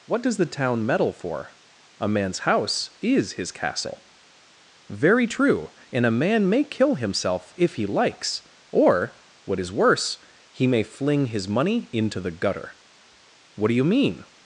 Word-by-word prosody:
"What 215 +6 -2
does 245 -4 0
the 180 - +3
town 125 -7 -2
meddle - - +1
for? - - -9 0.5
A - - -2
man's 100 -3 -1
house - - 0
is - - +1
his - - -6
castle." - - -5 0.9
"Very 230 - +4
true; 265 +5 +1 0.2
and 120 -2 +2
a 120 - +4
man 185 - +3
may 250 +9 +4
kill 275 0 +2
himself 95 -5 -2
if 175 -2 +1
he 110 - -3
likes, 100 - -1 0.2
or, - - +4 0.3
what 95 -1 -3
is 90 -1 -5
worse, - - +2 0.3
he 130 - 0
may 120 -4 +3
fling 140 +5 -1
his 105 -5 -5
money 190 - 0
into 110 -4 -2
the 90 -1 -5
gutter." 80 - -4 0.8
"What 105 - +1
do 115 - +1
you 130 +3 +3
mean?" 240 - +2
125 Hz, 160 wpm, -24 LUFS, -, 0.9 s, Very